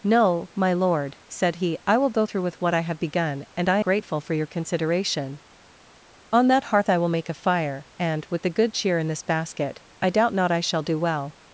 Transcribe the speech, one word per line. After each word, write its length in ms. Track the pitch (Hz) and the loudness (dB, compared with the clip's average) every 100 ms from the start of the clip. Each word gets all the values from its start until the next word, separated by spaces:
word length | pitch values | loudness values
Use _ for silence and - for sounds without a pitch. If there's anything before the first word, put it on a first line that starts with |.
"No, 460 | 196 233 208 175 175 | 4 4 4 2 -4
my 180 | - 185 | -2 0
Lord," 440 | 180 185 165 139 - - | 2 2 0 -2 -10 -18
said 280 | - 180 170 | -2 -2 0
he, 200 | 175 160 | -2 -2
"I 120 | - 226 | 0 2
will 120 | 277 | 2
go 160 | 220 | 0
through 180 | 214 196 | 0 -2
with 160 | 180 - | -4 -2
what 120 | 175 | 0
I 80 | 170 | 0
have 180 | 165 160 | -2 -4
begun; 460 | 160 175 160 139 - - | -2 -2 -2 -6 -8 -2
and 100 | 175 | 0
I 120 | 196 | 2
grateful 400 | 208 202 - 156 | 2 0 -2 -6
for 120 | - | -2
your 140 | 156 156 | -2 -2
consideration. 960 | 170 160 165 160 175 196 - 139 143 - - - - - - - - - | -6 -4 -2 0 0 -2 -4 -6 -10 -18 -20 -20 -20 -20 -20 -20 -20 0
On 140 | 233 254 | 4 6
that 180 | 262 | 4
hearth 240 | - 202 202 | 4 2 4
I 80 | 175 | 2
will 120 | 170 | 2
make 200 | 165 - | -2 -4
a 60 | |
fire, 520 | 165 190 180 151 135 - - | -4 0 0 -2 -6 -12 -4
and, 280 | 170 156 - | -2 -2 -4
with 120 | 170 | -4
the 60 | 185 | -2
good 240 | 165 226 | 0 0
cheer 260 | - 196 170 | 0 0 0
in 80 | 160 | 0
this 160 | 156 | -4
basket, 600 | - 160 160 - 143 - - - | -2 -2 -2 -6 -6 -6 -20 -4
I 80 | 185 | 0
doubt 240 | 208 233 | 2 2
not 180 | 190 180 | 2 0
I 100 | 170 | 0
shall 220 | 170 165 | 0 -4
do 160 | 151 160 | -2 -2
well." 380 | 170 156 143 - - | 0 -2 -6 -12 -20